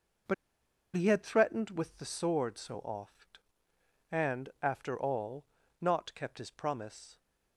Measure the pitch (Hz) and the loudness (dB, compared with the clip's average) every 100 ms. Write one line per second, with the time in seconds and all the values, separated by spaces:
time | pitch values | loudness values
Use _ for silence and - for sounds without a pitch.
0 | _ _ - 190 _ _ _ _ _ 185 | _ _ -6 -6 _ _ _ _ _ 0
1 | 185 202 - 220 214 220 214 170 160 - | 4 4 4 6 6 4 -4 -4 -4 -6
2 | - - 170 160 120 - - 117 - 104 | -10 -2 2 2 0 -4 -10 -8 -6 -6
3 | 104 _ - - _ _ _ _ _ _ | -8 _ -20 -20 _ _ _ _ _ _
4 | _ 165 147 127 135 - 143 131 - 127 | _ 0 0 0 -6 -2 -2 0 -4 -2
5 | 139 123 107 135 _ _ _ _ 175 170 | 0 0 -4 -8 _ _ _ _ 0 0
6 | - - 139 - 110 - 151 135 107 - | -2 -10 -10 -8 -12 -6 -4 -4 -8 -12
7 | - - _ _ _ | -20 -20 _ _ _